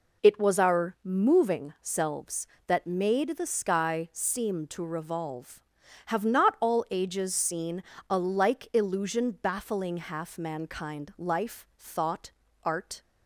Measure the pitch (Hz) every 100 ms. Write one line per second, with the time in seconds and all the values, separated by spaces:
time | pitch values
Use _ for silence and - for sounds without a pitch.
0 | _ _ 208 208 202 190 185 175 175 -
1 | 185 190 214 359 233 156 147 - - -
2 | 156 143 - - - _ - 180 175 180
3 | 202 247 302 311 339 - - 165 160 160
4 | 165 - - - 220 180 151 - 170 165
5 | 156 165 160 127 - - _ _ _ -
6 | - 220 220 254 403 - 233 233 - 190
7 | 185 185 190 - - 170 165 175 - -
8 | _ 190 180 196 196 254 - 233 202 196
9 | 196 233 247 185 190 190 - 208 185 175
10 | 165 156 175 - 165 156 160 - 151 151
11 | 147 - 175 170 233 - - _ - -
12 | 160 180 - _ _ _ 170 160 - -
13 | _ _